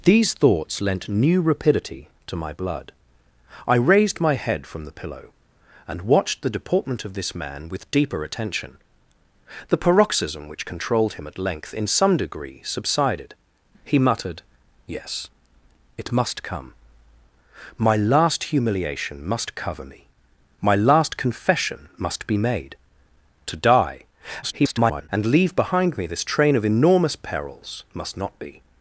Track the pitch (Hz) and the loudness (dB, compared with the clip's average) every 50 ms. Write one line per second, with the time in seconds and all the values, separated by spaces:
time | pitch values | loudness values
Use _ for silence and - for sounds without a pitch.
0 | - 175 208 226 220 - - - - 127 98 80 78 - - - 101 98 95 90 | 6 6 6 6 4 2 2 4 4 4 4 4 -2 -6 -6 -2 -2 -2 -2 -2
1 | - - 101 104 120 160 180 185 165 160 147 - - 156 147 95 - - - - | -4 -2 0 2 4 4 4 2 2 0 -2 2 2 2 2 2 -2 -6 -14 -14
2 | 73 _ _ _ _ - 95 87 78 78 76 - 92 92 82 69 65 - _ _ | -16 _ _ _ _ -10 -8 -6 -6 -8 -8 -6 -6 -6 -6 -8 -10 -14 _ _
3 | _ _ _ _ _ _ _ _ _ _ - - - - 123 120 120 147 190 202 | _ _ _ _ _ _ _ _ _ _ -20 -10 -2 2 2 4 4 6 6 6
4 | 214 196 - - 170 156 139 123 - - 101 73 67 - - 85 76 73 - - | 4 2 0 0 0 0 0 0 -2 -4 -4 -4 -6 -10 -12 -10 -10 -10 -12 -12
5 | - 76 69 65 - - _ _ _ _ _ _ _ _ - - _ - 82 85 | -10 -10 -10 -12 -14 -20 _ _ _ _ _ _ _ _ -20 -20 _ -10 -10 -8
6 | 90 107 135 190 - - - _ - 131 107 98 _ - 180 185 - - 127 113 | 2 4 4 4 4 0 -8 _ -4 -4 -4 -4 _ 0 -2 -2 0 -2 -6 -6
7 | - 101 92 98 90 - - 90 76 71 69 71 78 82 90 87 - _ - 143 | -6 -8 -8 -8 -8 -8 -8 -8 -8 -8 -10 -10 -10 -10 -10 -10 -10 _ 0 0
8 | 147 139 - 80 76 76 - - 113 101 - - - - - - _ _ _ _ | 0 0 -2 -6 -6 -6 -6 -6 -6 -6 -6 -8 -8 -10 -18 -20 _ _ _ _
9 | _ _ _ _ _ _ _ _ _ - - - - _ 180 - - 175 175 196 | _ _ _ _ _ _ _ _ _ -20 -20 -20 -2 _ -2 2 4 4 4 4
10 | 214 208 - - - 76 78 76 76 76 76 - - - - - - - 117 113 | 4 2 0 -4 -4 -6 -8 -10 -12 -12 -12 -12 -10 -10 -8 -8 -4 0 0 2
11 | 110 107 - - - - - - 95 95 82 78 - - - 110 107 - - - | 2 0 -2 -8 -12 -12 -8 -4 -4 -4 -4 -6 -10 -10 -6 -6 -4 -2 2 2
12 | 190 202 190 135 95 73 - 80 71 67 65 67 - - - 127 113 - - - | 4 4 4 2 0 -4 -6 -10 -12 -12 -14 -14 -12 -8 -8 -6 -4 -2 0 0
13 | 143 131 98 73 67 - - _ _ _ _ _ _ _ _ _ _ - - 139 | 0 0 0 -4 -8 -16 -20 _ _ _ _ _ _ _ _ _ _ 0 2 4
14 | 131 131 113 - - 92 82 - _ _ _ _ _ _ _ _ _ - 82 - | 4 4 2 0 -4 -8 -10 -10 _ _ _ _ _ _ _ _ _ -12 -12 -12
15 | - - - - - - _ _ _ _ _ _ _ _ _ _ _ _ _ - | -10 -10 -10 -10 -12 -14 _ _ _ _ _ _ _ _ _ _ _ _ _ -12
16 | - - 120 123 120 - - - - - 92 76 65 64 - _ - - - _ | -8 -2 -2 -2 -2 -2 -6 -10 -8 -8 -10 -10 -10 -14 -20 _ -20 -20 -20 _
17 | _ _ _ _ _ _ _ _ _ _ _ - - - - - 110 110 107 107 | _ _ _ _ _ _ _ _ _ _ _ -20 -20 -20 -6 2 2 4 4 4
18 | 104 107 131 151 165 165 - - - - 156 143 120 113 101 95 87 76 71 69 | 2 4 4 4 4 2 0 -4 -4 0 0 0 2 2 0 0 -2 -4 -4 -6
19 | - - 73 71 71 87 113 117 - - _ - - - 78 - 67 67 67 - | -8 -10 -10 -8 -4 -4 -4 -4 -4 -8 _ -8 -8 -8 -8 -8 -12 -14 -16 -20
20 | _ _ _ _ _ _ _ _ _ _ _ _ - 101 101 101 107 127 147 160 | _ _ _ _ _ _ _ _ _ _ _ _ 2 2 4 6 6 6 6 6
21 | 156 - - - - 123 113 - - - 180 - - - 64 - 73 - _ - | 4 2 -4 -4 -4 -4 -4 0 0 0 2 2 0 -6 -6 -10 -16 -20 _ -6
22 | 92 87 - - - - 107 101 107 120 120 87 67 67 - _ _ _ _ _ | -4 -4 -4 -6 -4 -2 0 0 2 0 -2 -2 -6 -10 -18 _ _ _ _ _
23 | _ _ _ _ _ _ _ _ _ - - 78 - 117 123 123 95 69 67 65 | _ _ _ _ _ _ _ _ _ -12 -10 0 4 6 6 6 4 0 -6 -14
24 | - _ _ _ - - - - - - - - 143 - - - 117 117 - 71 | -20 _ _ _ -16 -14 -14 -10 -10 -10 0 0 0 2 4 2 2 2 2 -2
25 | - - - 107 104 110 131 170 185 175 - - 110 - 185 180 185 180 - - | -6 -2 -2 0 2 4 4 4 4 4 2 0 0 2 0 2 2 0 0 -2
26 | 90 80 85 - - - - - 147 151 143 120 104 107 107 113 139 170 185 180 | -6 -6 -4 -6 -6 -4 0 2 4 4 4 2 2 2 4 4 6 6 6 4
27 | 175 147 - - - - - 76 71 69 67 - - - - - - _ _ 87 | 4 0 -2 -6 -8 -6 -6 -6 -6 -8 -14 -14 -16 -16 -16 -16 -18 _ _ -10
28 | 82 - - 92 98 - _ _ - 73 - - _ _ _ _ | -10 -8 -6 -6 -8 -8 _ _ -14 -14 -14 -18 _ _ _ _